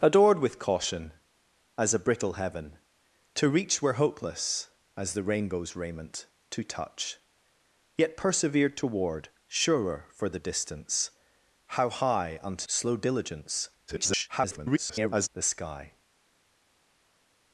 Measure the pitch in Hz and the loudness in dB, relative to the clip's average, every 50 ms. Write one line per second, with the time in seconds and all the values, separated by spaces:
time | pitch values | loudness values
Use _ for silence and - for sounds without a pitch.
0 | 156 160 151 196 202 208 202 165 135 117 - - - - 95 90 - - 95 85 | 6 8 8 10 10 10 8 6 4 0 0 -2 0 0 0 2 0 -2 -4 -4
1 | 82 80 - - _ _ _ _ _ _ _ _ _ _ _ - 113 107 113 104 | -8 -10 -14 -18 _ _ _ _ _ _ _ _ _ _ _ 0 2 2 2 2
2 | - 127 117 - 110 98 87 101 95 90 80 85 78 76 78 - _ _ _ _ | 2 2 2 2 0 -4 -2 -2 -4 -4 -4 -6 -10 -10 -14 -20 _ _ _ _
3 | _ _ _ _ _ _ _ - 156 143 139 180 196 196 - - 147 135 120 113 | _ _ _ _ _ _ _ 2 4 4 4 4 2 2 -2 0 2 0 2 2
4 | 147 143 - - - 82 - - - - - - - - _ _ _ _ _ - | 2 0 0 -4 -8 -8 -6 -4 -4 -4 -4 -4 -6 -10 _ _ _ _ _ -6
5 | 98 90 - 104 95 98 107 107 104 95 90 87 85 82 - 87 85 85 85 80 | -6 -4 -4 -2 0 0 0 0 0 -2 -2 -4 -4 -6 -6 -8 -8 -6 -8 -10
6 | 80 78 - - - _ _ _ _ _ - - 107 - - - 78 - _ - | -12 -10 -12 -14 -14 _ _ _ _ _ -8 -8 -6 -6 -6 -8 -8 -8 _ -8
7 | - - - - _ _ _ _ _ _ _ _ _ _ _ _ _ _ _ - | -8 -8 -8 -12 _ _ _ _ _ _ _ _ _ _ _ _ _ _ _ 0
8 | 160 156 160 - - 190 175 - - 151 143 147 143 139 139 - - 127 110 98 | 0 0 0 0 0 2 2 2 0 2 4 4 2 2 2 -2 -2 -2 0 0
9 | 92 85 80 78 73 - _ _ _ _ - - - 170 160 135 104 90 78 71 | 0 0 -2 -4 -8 -12 _ _ _ _ -2 0 2 4 4 2 2 0 -2 -4
10 | - - - - 107 95 82 87 78 92 85 - - - 80 73 - - - - | -8 -18 -6 -4 -4 -2 -2 -2 -6 -4 -2 -2 -4 -4 -8 -12 -6 -4 -2 -2
11 | - - _ _ _ _ _ _ _ _ _ _ _ - - - 127 120 - - | -2 -4 _ _ _ _ _ _ _ _ _ _ _ -4 0 0 0 0 0 0
12 | 135 131 117 101 87 82 80 78 - 98 92 87 - - - - - 117 120 110 | 0 2 2 2 0 -2 -6 -8 -8 -8 -6 -6 -6 -4 -4 -2 0 0 -2 0
13 | 98 127 131 120 92 - 85 76 73 - - - - - _ _ _ - - - | 0 0 0 0 -2 -4 -8 -10 -8 -6 -6 -6 -6 -8 _ _ _ -10 -6 -2
14 | - - 95 - - - - - 131 98 - - - 123 139 - - - - - | 0 0 0 0 -2 -4 -2 -2 -2 -2 -2 -6 -2 0 0 0 0 -4 -2 -2
15 | 107 107 95 104 98 - _ 92 - - - - 90 78 76 71 73 71 _ _ | -2 0 2 0 0 0 _ -2 -2 -2 -2 -2 -8 -8 -8 -10 -12 -16 _ _
16 | _ _ _ _ _ _ _ _ _ _ _ _ _ _ _ _ _ _ _ _ | _ _ _ _ _ _ _ _ _ _ _ _ _ _ _ _ _ _ _ _
17 | _ _ _ _ _ _ _ _ _ _ | _ _ _ _ _ _ _ _ _ _